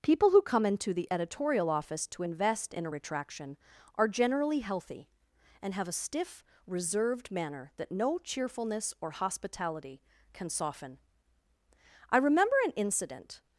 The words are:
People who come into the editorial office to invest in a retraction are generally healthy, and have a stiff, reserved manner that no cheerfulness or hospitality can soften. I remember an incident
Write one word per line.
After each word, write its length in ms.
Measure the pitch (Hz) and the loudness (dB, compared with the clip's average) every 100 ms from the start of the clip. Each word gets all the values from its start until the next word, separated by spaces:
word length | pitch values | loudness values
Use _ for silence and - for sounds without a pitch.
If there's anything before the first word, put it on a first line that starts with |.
People 300 | - 311 403 | 4 6 8
who 100 | 392 | 8
come 240 | - 247 | 8 2
into 300 | 214 202 - | 4 2 0
the 120 | 175 170 | -2 0
editorial 580 | 180 170 - 294 254 165 | -2 -2 -2 0 2 2
office 380 | 151 - 156 - | 0 -2 -6 -6
to 160 | - | -4
invest 520 | 175 165 208 220 - | -4 0 0 0 -4
in 120 | - 165 | -6 -6
a 40 | |
retraction 720 | 147 - 151 147 - 139 143 _ - - | -8 -6 -6 -6 -12 -12 -14 _ -20 -12
are 120 | - 220 | 0 0
generally 520 | 202 247 277 294 302 | 4 2 2 0 0
healthy, 500 | 208 185 - - - _ _ _ _ _ | -2 -6 -6 -14 -14 _ _ _ _ _
and 140 | 196 | -6
have 140 | 190 175 | -4 -4
a 60 | |
stiff, 500 | 170 - 294 359 - _ _ - | -6 -4 -4 -4 -8 _ _ -6
reserved 640 | 180 170 202 233 247 - | -4 -2 0 0 -2 -6
manner 400 | 185 156 143 139 - | -6 -4 -8 -14 -10
that 120 | - | -6
no 300 | 185 247 349 | -2 0 -2
cheerfulness 760 | - 269 254 - 226 214 - - | -6 -6 -4 -4 -4 -4 -6 -8
or 100 | 160 | -10
hospitality 920 | 151 190 - - - 170 156 135 - _ _ _ | -4 -4 -4 -10 -6 -4 -4 -12 -18 _ _ _
can 160 | - 175 | -10 -8
soften. 480 | - 156 - 135 131 _ _ _ _ _ _ _ _ _ - - | -4 -4 -6 -14 -16 _ _ _ _ _ _ _ _ _ -20 2
I 80 | 254 | 4
remember 380 | 285 311 415 539 | 6 6 6 4
an 80 | 427 | 2
incident 680 | 226 202 202 165 123 - - _ | 0 0 0 -4 -10 -14 -20 _